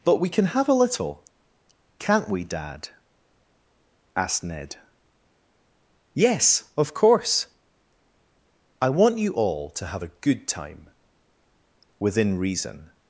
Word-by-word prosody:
"But 170 - +4
we 180 +2 -1
can 205 +3 +2
have 270 - 0
a 270 -2 +4
little; 250 0 0 0.8
can't 210 0 +1
we, 90 - -4
Dad?" 80 -4 -10 1.3
asked - - -1
Ned. 80 -5 -10 1.4
"Yes, - - +5
of 150 0 -1
course. 220 +1 +4 1.4
I 130 - +3
want 220 - +4
you 210 -3 -1
all 75 - -2
to - - -8
have 95 -3 -8
a 85 0 -11
good 125 +10 -2
time - - -7 1.1
within 105 -1 0
reason. 90 -4 -5
130 Hz, 115 wpm, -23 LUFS, -, 1.4 s, Yes